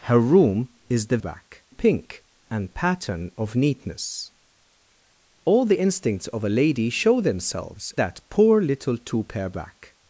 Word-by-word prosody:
Her 120 -1 +5
room 125 - +5 0.2
is 115 -4 0
the 125 - +1
back 90 -8 -11
pink - - -1 0.3
and 100 -4 -6
pattern 175 - -3
of 110 0 -5
neatness. 135 +2 -2 1.1
All 240 +5 +5
the 200 -5 +3
instincts 180 - -1
of 115 -1 -7
a 105 - 0
lady 120 0 +2
show 230 - +3
themselves 90 - -3
that - - -2
poor 215 +1 +6
little 140 - -1
two 115 -1 -4
pair 95 -1 -7
back. 90 -4 -13
120 Hz, 145 wpm, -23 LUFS, -, 1.1 s, poor